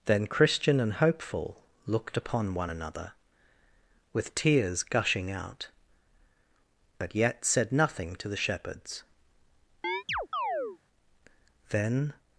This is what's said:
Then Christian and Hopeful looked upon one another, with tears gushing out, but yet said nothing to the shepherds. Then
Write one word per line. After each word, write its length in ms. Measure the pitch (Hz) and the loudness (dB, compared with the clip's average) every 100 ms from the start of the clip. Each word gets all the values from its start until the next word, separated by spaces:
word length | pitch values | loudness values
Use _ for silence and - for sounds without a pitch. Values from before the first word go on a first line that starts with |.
Then 200 | - 104 | 4 2
Christian 540 | 104 - 156 - - 139 | 2 4 4 6 2 2
and 140 | 110 | 2
Hopeful 680 | 101 156 165 - 87 - - _ _ | 4 2 2 -6 -6 -6 -10 _ _
looked 320 | - 110 - 117 | -2 -2 -2 -6
upon 380 | - 120 101 | -2 -2 -2
one 160 | 90 87 | -2 -4
another, 440 | 82 80 82 87 - _ _ _ _ _ _ _ _ _ | -6 -8 -8 -12 -14 _ _ _ _ _ _ _ _ _
with 220 | 117 - | -6 -4
tears 460 | - 156 147 95 90 | 0 4 4 4 -4
gushing 480 | - 120 - 107 92 | 0 0 0 -2 -4
out, 380 | 95 92 - - _ _ _ _ _ _ _ _ _ _ _ _ _ | -6 -8 -12 -16 _ _ _ _ _ _ _ _ _ _ _ _ _
but 180 | 87 | -4
yet 280 | 107 117 - | 2 2 2
said 280 | - - 110 | 0 2 2
nothing 440 | 135 156 - 85 | 2 2 0 -8
to 140 | 90 107 | -8 -6
the 80 | 101 | -4
shepherds. 680 | - 90 - 87 - - - _ _ _ _ _ _ _ - 480 523 988 - 960 906 659 480 349 _ _ _ _ - _ _ _ _ | -2 -4 -6 -12 -12 -14 -14 _ _ _ _ _ _ _ -6 -6 -4 -4 -4 -2 -2 -2 -4 -8 _ _ _ _ -20 _ _ _ _
Then 440 | 107 107 127 147 - _ | -2 0 0 -2 -6 _